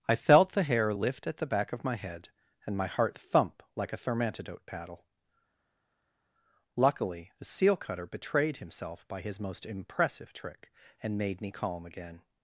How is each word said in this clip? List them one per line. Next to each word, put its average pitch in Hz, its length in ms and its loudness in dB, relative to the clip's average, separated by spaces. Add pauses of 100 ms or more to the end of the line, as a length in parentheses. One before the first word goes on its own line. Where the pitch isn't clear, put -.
I 117 80 4
felt 156 380 8
the 196 100 2
hair 117 300 4
lift 101 360 -2
at 156 100 -6
the 156 80 -4
back 104 260 0
of 120 120 -8
my 127 120 0
head, 90 340 -10 (360)
and 98 100 -2
my 95 100 0
heart 110 320 0
thump - 440 0 (140)
like 101 160 -4
a - 60 -8
thermantidote 113 680 -4
paddle. 87 400 -12 (1700)
Luckily, 98 640 2
the - 80 -12
seal 190 300 4
cutter 90 320 -8
betrayed 147 500 -2
himself 85 500 -10
by 95 140 -8
his 101 180 -8
most 95 260 -6
impressive 107 680 -4
trick - 380 -14 (300)
and 107 160 -2
made 98 240 -2
me 98 100 -6
calm 87 340 -6
again. 85 380 -14 (200)